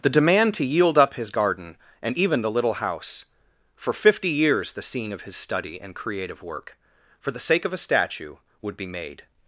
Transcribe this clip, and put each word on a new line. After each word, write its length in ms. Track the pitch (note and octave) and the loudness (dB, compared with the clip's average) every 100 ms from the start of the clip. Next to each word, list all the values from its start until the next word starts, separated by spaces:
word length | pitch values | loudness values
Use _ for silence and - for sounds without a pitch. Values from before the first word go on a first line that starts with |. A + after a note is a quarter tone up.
The 80 | C#3 | 4
demand 460 | D3 D#3 G3 A3+ | 4 6 6 4
to 100 | - | 2
yield 320 | C3 D#3 F3 D3 | 0 4 6 6
up 160 | C#3 | 4
his 160 | - G#2+ | 2 -4
garden, 480 | A#2 G#2 F#2 E2+ E2 - _ | 0 0 0 -8 -16 -20 _
and 160 | A2+ | -4
even 260 | C3+ F#3 C#3 | 0 2 2
the 100 | G#2+ | 2
little 240 | A2+ A#2+ | 2 0
house, 500 | G#2 G#2 E2 - - - _ _ _ _ | 0 -4 -4 -8 -12 -14 _ _ _ _
for 160 | _ - | _ -4
fifty 380 | - G#3+ G3+ F#3 | 4 4 4 -2
years 420 | D3 D#3 A2+ F2 | 2 2 2 -2
the 100 | - | -8
scene 300 | - B2+ A2 | -6 -6 -6
of 120 | G2 | -8
his 120 | - | -8
study 460 | - - F#2+ D#2 E2+ | -8 -4 -4 -6 -12
and 120 | G2+ | -12
creative 480 | F2+ A#2 G2 F#2 D#2+ | -10 -8 -6 -8 -10
work, 360 | F2 D#2 - - _ _ _ _ | -10 -10 -12 -20 _ _ _ _
for 120 | - | -8
the 80 | A#2 | -4
sake 260 | - E3 | 2 2
of 80 | F3 | 2
a 40 | F3 | -6
statue, 600 | - B2+ F2 - D2+ D2 _ _ | 0 0 0 -6 -12 -14 _ _
would 160 | G#2 - | -10 -8
be 100 | F#2 | -8
made. 360 | F2+ D#2 C#2+ _ _ | -8 -10 -14 _ _